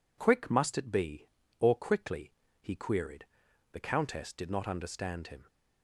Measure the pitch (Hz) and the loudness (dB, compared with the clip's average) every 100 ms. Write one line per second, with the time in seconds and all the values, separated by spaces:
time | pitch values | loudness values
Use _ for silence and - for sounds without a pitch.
0 | _ _ - 240 - 123 151 - 135 101 | _ _ 4 4 4 2 2 -4 0 0
1 | 82 73 - _ _ _ 117 120 - 208 | 0 -6 -16 _ _ _ 4 4 2 0
2 | - 78 76 _ _ _ - 92 - 101 | 0 -6 -8 _ _ _ -8 -6 0 0
3 | 76 71 - _ _ _ _ - - 135 | -2 -10 -20 _ _ _ _ -12 -2 0
4 | 147 80 - - 87 98 98 90 85 - | 0 -6 -8 -10 -4 -2 -2 -6 -6 -6
5 | 95 85 82 69 - _ _ _ | -6 -6 -10 -14 -18 _ _ _